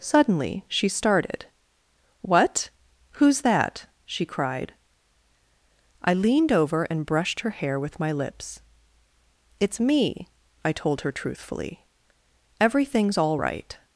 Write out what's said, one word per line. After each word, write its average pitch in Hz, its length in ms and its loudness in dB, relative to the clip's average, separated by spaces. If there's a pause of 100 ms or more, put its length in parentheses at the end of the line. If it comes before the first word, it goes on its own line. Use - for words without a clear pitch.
Suddenly 165 640 2
she - 220 -2
started. - 560 0 (760)
"What? - 480 2 (480)
Who's 285 240 4
that?" - 460 0 (180)
she - 200 -6
cried. 131 460 -6 (1300)
I 180 120 2
leaned 254 400 2
over 160 320 2
and 156 200 -4
brushed 160 360 -2
her 233 80 -4
hair 139 320 -4
with 147 180 -8
my 156 140 -2
lips. - 480 -8 (1000)
"It's 202 180 -2
me," 240 520 0 (340)
I 160 80 0
told 147 300 -2
her 139 100 -4
truthfully. - 720 -10 (760)
"Everything's 233 560 2
all 156 220 0
right." - 380 -6 (200)